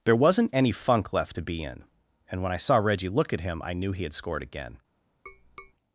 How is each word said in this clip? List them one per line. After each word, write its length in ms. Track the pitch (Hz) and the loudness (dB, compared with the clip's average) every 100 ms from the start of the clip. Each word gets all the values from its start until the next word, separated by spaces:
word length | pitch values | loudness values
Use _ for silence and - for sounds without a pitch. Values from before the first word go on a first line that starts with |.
There 120 | - | 4
wasn't 340 | 117 151 185 233 | 6 6 6 2
any 200 | 135 131 | 4 2
funk 420 | - - 117 98 | 2 2 2 2
left 240 | 92 76 - | -2 -2 -6
to 60 | |
be 200 | 82 82 | -6 -6
in." 220 | 76 64 - _ _ _ _ | -8 -12 -20 _ _ _ _
And 100 | 92 | -4
when 120 | 92 | -2
I 40 | 90 | -2
saw 200 | - 123 | 2 2
Reggie 320 | 107 101 92 | 4 0 0
look 240 | 113 160 | -2 -2
at 80 | - | -4
him 200 | 90 82 | -4 -6
I 120 | - | -6
knew 180 | 90 98 | -4 -4
he 120 | 92 | -4
had 100 | 82 | -6
scored 280 | - 87 76 | -6 -6 -6
again. 360 | 64 78 62 60 _ _ _ _ - - _ - - _ _ | -6 -12 -12 -16 _ _ _ _ -20 -20 _ -20 -20 _ _